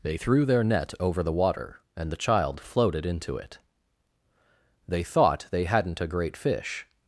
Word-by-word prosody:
They 80 +1 -3
threw 130 - +3
their 125 -3 +4
net 110 -9 +1
over 90 0 0
the 80 -1 -2
water 95 +3 -1 0.2
and 80 -1 -6
the 85 - -5
child - - +1
floated 80 +2 +1
into 85 -2 -4
it. - - -13 1.3
They 85 -1 -2
thought - - +3
they 90 0 0
hadn't 95 -4 0
a 85 - -1
great 85 -1 -3
fish. - - -3
90 Hz, 170 wpm, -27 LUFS, 85-95 Hz, 1.3 s, their